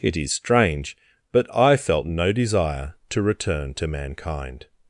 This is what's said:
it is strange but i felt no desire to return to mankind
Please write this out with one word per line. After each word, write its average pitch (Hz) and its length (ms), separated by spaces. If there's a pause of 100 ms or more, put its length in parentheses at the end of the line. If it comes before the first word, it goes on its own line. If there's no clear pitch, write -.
it 85 160
is 71 160
strange 90 640 (360)
but 120 220
i 139 220
felt 78 300
no 85 280
desire 87 640 (140)
to 110 120
return 78 520
to - 140
mankind 71 760 (240)